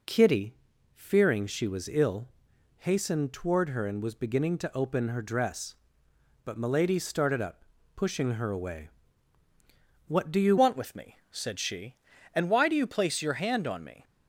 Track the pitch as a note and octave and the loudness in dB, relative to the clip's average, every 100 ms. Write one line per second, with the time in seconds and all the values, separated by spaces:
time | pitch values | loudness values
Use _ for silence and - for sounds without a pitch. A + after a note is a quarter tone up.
0 | - - A3 A#2 G#2 - _ _ _ _ | -2 6 6 6 -2 -14 _ _ _ _
1 | - G3 G3 A2 G2+ - G#2+ F#2+ - D3 | 2 4 4 2 -2 -4 -4 -4 -2 2
2 | C#3 G2 B2 _ _ _ _ _ E3+ F#3+ | 2 0 -10 _ _ _ _ _ -2 -2
3 | - D#3+ C#3 - E3+ F3+ E3+ B2+ G2+ G#2 | 0 -2 -2 -4 0 0 0 -2 -2 -2
4 | A2+ A2+ A#2+ C3 D#3+ E3+ D#3 C3 C3+ C3 | -6 -6 -2 0 0 -2 -4 -4 -2 -2
5 | A#2 A#2+ G#2+ A#2 A2+ - - - _ _ | -2 -4 -4 -2 -2 -4 -14 -16 _ _
6 | _ _ _ _ - A2 A#2+ C#3+ F3 F#3 | _ _ _ _ -12 -6 0 0 2 0
7 | - - C#3+ C3+ F#2 - _ _ _ - | -2 0 0 0 -4 -8 _ _ _ -6
8 | - - C3 A2+ A2+ F#2+ F2+ E2 D#2 _ | -4 -2 -2 -2 -2 -4 -6 -8 -14 _
9 | _ _ _ _ _ _ _ _ _ _ | _ _ _ _ _ _ _ _ _ _
10 | _ E3 D#3 F#3 G3 G3 C4 C3 A#2 - | _ 0 2 2 4 6 6 4 -8 -10
11 | - _ _ - A#2+ G2 - F2+ G#2+ _ | -18 _ _ -10 -8 -6 -6 -6 -10 _
12 | _ - - E3+ F3 A3+ D#4 D4+ C4 - | _ -20 -4 -4 2 4 4 2 0 0
13 | F3+ - D3+ B2+ G3+ B3 C#3+ F2+ D2 - | 0 0 -2 -2 -2 -2 -2 -6 -10 -18
14 | _ _ | _ _